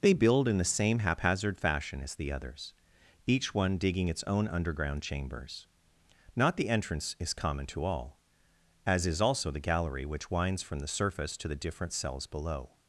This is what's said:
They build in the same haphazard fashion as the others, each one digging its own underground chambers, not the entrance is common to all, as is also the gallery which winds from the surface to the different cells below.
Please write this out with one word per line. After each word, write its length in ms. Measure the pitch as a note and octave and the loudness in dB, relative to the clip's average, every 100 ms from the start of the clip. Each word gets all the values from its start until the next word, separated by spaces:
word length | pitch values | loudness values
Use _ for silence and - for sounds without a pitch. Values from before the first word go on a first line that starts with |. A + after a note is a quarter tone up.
They 120 | G2+ | 6
build 340 | F2 A2+ C3 B2 | 6 6 6 4
in 100 | G2 | 4
the 80 | |
same 340 | F2 - G#2+ A#2 | 2 2 2 4
haphazard 600 | G2+ E2 F2+ F#2+ G#2 F#2 | 2 2 2 2 0 0
fashion 420 | E2+ D2 - C#2 | 0 0 -4 -8
as 160 | C2+ - | -8 -6
the 160 | C#2+ | -4
others, 420 | C#2 B1+ - - _ _ _ - _ - | -4 -6 -12 -16 _ _ _ -20 _ 0
each 260 | B2+ - | 2 2
one 240 | G#2 F#2+ F#2 | 2 2 2
digging 300 | F#2+ F#2 F2+ | 2 2 0
its 160 | E2 | 0
own 240 | - G2+ G#2+ | 0 0 2
underground 540 | E2+ E2+ D2+ C#2+ D2 | 0 -2 -2 -4 -4
chambers, 680 | - C#2+ C#2 A#1+ C2 - - _ _ _ _ _ - | -4 -6 -6 -8 -12 -16 -18 _ _ _ _ _ -8
not 220 | - C#3+ F3+ | 2 2 2
the 140 | B2 | 0
entrance 480 | A2+ - D#2 - - | 0 0 -4 -4 -6
is 140 | E2 | -6
common 320 | - D#2+ C#2 C#2 | -2 -2 -2 -6
to 180 | - | -4
all, 340 | E2+ D#2 C2+ - _ _ _ _ _ _ - | -2 -2 -6 -16 _ _ _ _ _ _ 2
as 200 | F#2 F2 | 2 2
is 140 | D#2+ | 2
also 320 | A2 C3+ E2+ | 2 2 -2
the 80 | C#2+ | -4
gallery 460 | F2 E2 D#2+ C2+ C#2+ | 0 2 0 -4 -6
which 240 | D2+ - | -6 -2
winds 320 | F2 F#2 F#2+ | 0 0 -2
from 180 | - D2 | -4 -6
the 80 | D2 | -6
surface 480 | - G2+ D#2+ D2 - | -2 -2 -2 -6 -6
to 140 | - | -6
the 60 | D2 | -4
different 360 | E2 - E2+ | -6 -6 -6
cells 340 | - C#2 C2 - | -4 -6 -8 -8
below. 440 | D2 D#2+ D2 B1 _ | -6 -4 -6 -8 _